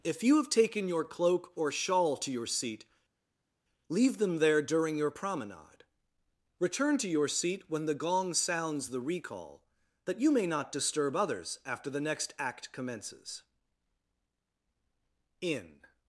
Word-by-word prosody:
If 160 +3 -3
you 280 +5 +8
have 300 -4 +1
taken 220 -4 +3
your 165 -2 0
cloak 175 +2 +1
or 155 -3 -1
shawl 165 -1 +2
to 140 - -3
your 120 -3 -5
seat, 115 -1 -2 1.0
leave 230 - +3
them 190 -6 +1
there 155 -1 +6
during 155 +1 0
your 150 -1 +1
promenade. 105 - -8 0.7
Return 275 +11 +2
to 210 - -1
your 150 -4 +2
seat 180 +5 -1
when 155 0 -3
the 155 - +1
gong 175 +4 0
sounds 160 -6 +1
the 130 0 -4
recall, 125 - -7 0.4
that 185 +4 -4
you 310 +4 +6
may 240 -10 +4
not 150 -5 -2
disturb 145 0 0
others - - -2
after - - -6
the 145 +1 -4
next 155 +1 -2
act - - -6
commences. 125 -6 -9 2.0
In 115 - -5
160 Hz, 145 wpm, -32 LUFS, 140-185 Hz, 2.0 s, you